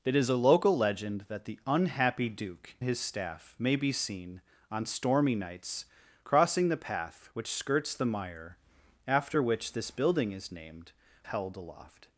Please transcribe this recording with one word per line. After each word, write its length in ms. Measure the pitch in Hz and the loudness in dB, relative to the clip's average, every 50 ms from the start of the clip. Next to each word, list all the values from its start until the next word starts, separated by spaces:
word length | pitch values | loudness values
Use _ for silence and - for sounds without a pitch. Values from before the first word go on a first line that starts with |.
| _ | _
It 120 | 131 131 | 2 2
is 140 | 143 127 120 | 4 4 4
a 60 | 131 | 2
local 400 | 123 120 131 156 180 - 202 185 | 6 8 8 8 8 6 4 4
legend 500 | 135 107 104 104 92 107 104 104 98 92 | 4 2 2 0 -2 -6 -6 -6 -6 -6
that 180 | _ 107 104 - | _ -10 -10 -8
the 140 | - 107 - _ | -10 -12 -8 _
unhappy 600 | 135 139 160 185 165 120 139 127 127 - - 123 | 0 2 2 2 0 2 2 2 2 2 0 -4
Duke 480 | 117 107 98 107 95 87 - - - - _ 127 | -4 -4 -6 -10 -10 -10 -14 -18 -20 -12 _ -4
his 160 | 127 123 - | -2 -2 -2
staff 560 | - - - 104 95 85 80 - - - - | -4 -6 -4 -4 -4 -4 -6 -10 -16 -20 -10
may 180 | - 113 127 139 | -4 0 0 0
be 160 | 139 139 139 | 2 0 -2
seen, 500 | 131 - - - 104 92 90 90 90 92 _ _ _ _ _ _ | -2 -2 -4 -6 -6 -8 -10 -12 -14 -16 _ _ _ _ _ _
on 140 | 107 110 113 | -6 -6 -4
stormy 480 | - - - - 127 131 143 147 139 120 | -4 -6 -4 0 2 4 4 4 2 0
nights, 520 | 104 92 87 87 - - - - - - _ _ - - - _ _ _ | -2 -4 -6 -10 -12 -12 -12 -12 -12 -12 _ _ -20 -20 -20 _ _ _
crossing 420 | - - 147 170 165 - 180 180 | 4 6 6 6 6 4 2 2
the 80 | 175 165 | 2 0
path 540 | - - - 107 87 82 82 - - - - _ | -2 -4 -6 -6 -6 -6 -8 -12 -20 -20 -10 _
which 200 | 117 107 - - | -8 -6 -6 -6
skirts 420 | - - - 139 151 147 - - | -6 -2 0 0 0 0 -2 -4
the 100 | - 135 | -2 -2
mire, 520 | 120 110 101 95 90 85 82 82 85 92 _ _ _ _ - _ _ _ _ _ | -2 -2 -2 -6 -8 -10 -12 -14 -16 -18 _ _ _ _ -20 _ _ _ _ _
after 340 | 127 135 143 143 - - 151 | 2 2 2 2 2 0 2
which 300 | 127 117 113 110 - - | 4 4 2 0 0 -8
this 180 | - 113 104 - | -6 -6 -8 -6
building 440 | - - 131 170 180 160 120 104 95 | -4 0 0 2 2 2 0 -2 -4
is 180 | 95 - - | -8 -10 -12
named, 400 | 90 85 80 80 78 82 82 - _ _ _ _ _ _ _ | -12 -12 -14 -14 -16 -16 -18 -20 _ _ _ _ _ _ _
held 320 | - - 107 98 95 92 | -6 -4 -4 -4 -6 -8
aloft." 500 | 101 90 82 76 - 76 76 _ _ - _ _ | -10 -12 -14 -14 -16 -20 -20 _ _ -20 _ _